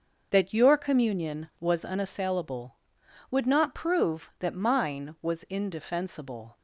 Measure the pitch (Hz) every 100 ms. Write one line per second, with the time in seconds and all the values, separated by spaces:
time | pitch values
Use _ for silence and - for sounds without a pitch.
0 | _ _ _ 196 185 214 254 294 285 262
1 | 226 190 160 151 160 _ 170 170 - 190
2 | 196 - 190 185 156 123 120 _ _ _
3 | _ - - 262 240 285 311 - - 359
4 | 185 160 - _ 175 165 220 269 160 139
5 | 143 160 165 165 - 196 202 165 - 175
6 | 185 - 139 120 113 -